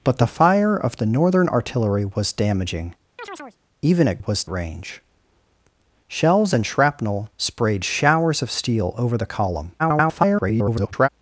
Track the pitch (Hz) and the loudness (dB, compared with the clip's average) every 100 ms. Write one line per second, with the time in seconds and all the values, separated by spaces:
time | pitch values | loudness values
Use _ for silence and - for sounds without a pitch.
0 | - 123 - - 170 196 208 208 120 - | 0 2 0 4 4 4 2 0 -2 -2
1 | 110 123 175 185 180 123 - 123 110 101 | -2 2 2 2 2 0 -2 -2 0 0
2 | 101 110 101 - 104 98 90 85 85 - | -2 -4 -6 -2 0 0 -2 -6 -8 -12
3 | _ - 427 370 277 _ _ _ 147 175 | _ -18 -16 -14 -18 _ _ _ 0 2
4 | 165 156 - 101 - 92 82 82 - - | 2 0 -4 -4 -4 -6 -6 -10 -14 -18
5 | _ _ _ _ _ _ _ _ _ _ | _ _ _ _ _ _ _ _ _ _
6 | _ - 156 196 208 120 104 - 143 - | _ 0 4 4 4 0 0 2 2 2
7 | 110 101 107 - - - 113 101 - - | -4 -4 -8 -8 -10 -2 0 0 -4 0
8 | 143 160 165 147 123 - - 113 90 - | 2 4 0 -2 -4 -6 -2 0 -2 -2
9 | 120 117 107 - 98 82 82 _ 160 151 | -2 -2 -4 -2 -2 -2 -8 _ 0 2
10 | 160 - 196 202 190 110 123 107 101 - | 2 2 0 2 0 0 0 0 -4 0
11 | 131 _ | 0 _